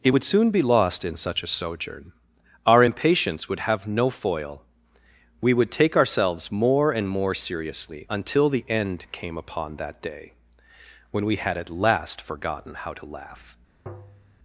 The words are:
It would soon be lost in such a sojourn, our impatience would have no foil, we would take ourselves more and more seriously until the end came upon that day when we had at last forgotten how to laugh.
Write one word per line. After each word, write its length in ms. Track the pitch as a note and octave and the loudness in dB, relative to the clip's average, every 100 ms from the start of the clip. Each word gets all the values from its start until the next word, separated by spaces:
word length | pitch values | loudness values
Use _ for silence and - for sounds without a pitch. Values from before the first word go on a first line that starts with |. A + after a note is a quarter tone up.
It 120 | C3 | 6
would 100 | C3 | 4
soon 260 | - G3+ A3+ | 4 4 4
be 100 | G3+ | 4
lost 420 | B2+ A#2 F2+ - | 4 4 4 0
in 140 | F2+ D#2+ | -4 -4
such 260 | F2+ F2 | -4 -4
a 40 | E2+ | -4
sojourn, 640 | - E2+ E2+ - D2 C#2+ _ _ _ _ _ | -4 -6 -6 -10 -10 -18 _ _ _ _ _
our 200 | - A#2 | 6 8
impatience 680 | A#2+ A2+ D#3+ F3 - D#2+ - | 8 4 0 2 -2 -6 -6
would 120 | F#2+ | -6
have 260 | - G#2+ G#2+ | -2 -2 -2
no 240 | G#2+ B2+ | 0 0
foil, 520 | - G2+ D#2+ D2 C#2 _ _ _ _ _ _ _ _ | -2 -4 -4 -6 -12 _ _ _ _ _ _ _ _
we 140 | B2 | 2
would 160 | A#2+ A#2 | 2 2
take 260 | - D#3 D#3+ | 2 2 4
ourselves 540 | C3 - F#2+ E2+ - | 2 2 0 0 -6
more 400 | G#2 A#2+ C#3 D3+ | 0 2 4 2
and 180 | A2+ G2 | 0 -2
more 240 | G2 G2 | -2 -2
seriously 760 | F#2 - E2 D#2+ - - D2+ - | -2 -4 -6 -4 -6 -8 -12 -8
until 400 | G2+ - C#3+ D3 | -6 0 2 2
the 160 | C3 - | 0 -2
end 380 | A2 G2 F2+ - | -2 -2 -6 -10
came 260 | - F2 E2 | -12 -10 -10
upon 400 | - F2 D#2 D2+ | -8 -8 -8 -8
that 240 | D2+ - | -10 -8
day 320 | E2 D2 D#2+ _ _ _ _ - - - _ | -12 -10 -18 _ _ _ _ -20 -20 -20 _
when 120 | G#2 | -4
we 120 | G#2 G#2 | -2 -2
had 200 | G2 F2 | -2 -4
at 140 | F2 | -8
last 500 | E2+ G#2+ G2 D#2 - | 0 2 2 -2 -10
forgotten 540 | - D2+ E2 D2+ - | -10 -8 -6 -8 -10
how 180 | D2 E2+ | -12 -12
to 140 | D#2 D2 | -12 -14
laugh. 520 | D2 C#2+ - - _ _ _ - - - - _ _ | -14 -16 -20 -20 _ _ _ -18 -18 -20 -20 _ _